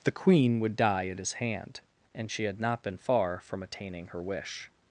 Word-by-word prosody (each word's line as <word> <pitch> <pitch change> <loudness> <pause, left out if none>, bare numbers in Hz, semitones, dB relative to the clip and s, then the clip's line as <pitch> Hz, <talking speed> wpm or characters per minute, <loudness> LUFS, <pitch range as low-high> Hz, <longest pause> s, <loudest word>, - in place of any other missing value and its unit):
The - - +3
Queen 135 -11 +6
would 110 -1 0
die 100 -5 +3
at 95 0 -8
his 95 - -2
hand, 115 -5 -5 0.3
and 110 -1 -7
she 110 - -2
had 100 0 -4
not 115 +1 -1
been 100 -2 -5
far 90 0 +1
from 95 - -7
attaining 95 -2 -10
her 85 - -9
wish. 95 +2 -7
100 Hz, 210 wpm, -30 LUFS, 95-115 Hz, 0.3 s, Queen